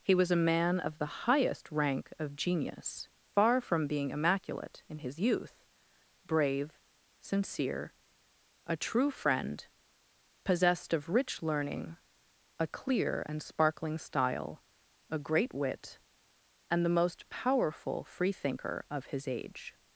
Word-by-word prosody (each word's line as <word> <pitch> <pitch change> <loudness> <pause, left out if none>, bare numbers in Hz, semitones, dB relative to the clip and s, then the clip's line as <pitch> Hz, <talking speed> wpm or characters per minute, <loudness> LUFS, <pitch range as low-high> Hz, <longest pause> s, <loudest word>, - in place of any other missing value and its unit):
He 190 - +5
was 180 0 +4
a 170 -1 +5
man 170 +2 +4
of 155 -3 -4
the 150 +10 -4
highest 255 -7 +3
rank 145 -3 0
of 150 -2 -5
genius, 165 0 -2 0.2
far 230 +5 +5
from 165 -10 +1
being 145 -1 -1
immaculate 170 +7 -1
in 155 -1 -9
his 140 +2 -7
youth, 230 +6 0 0.6
brave, 145 -2 +1 0.4
sincere, 195 0 -2 0.7
a - - 0
true 265 +5 +2
friend, - - 0 0.8
possessed 180 -2 +3
of 155 -1 0
rich 245 0 +1
learning, 145 - -2 0.6
a 165 - +2
clear 260 - 0
and 150 0 -5
sparkling 155 0 +1
style, 130 -5 -2 0.5
a 160 - -2
great 160 - +1
wit, - - -4 0.7
and 175 0 +3
the 170 0 +3
most 175 0 +1
powerful 250 -11 0
Freethinker 180 -7 -2
of 145 -2 -5
his 140 -1 -5
age. 125 -3 -6
160 Hz, 125 wpm, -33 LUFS, 150-185 Hz, 0.8 s, He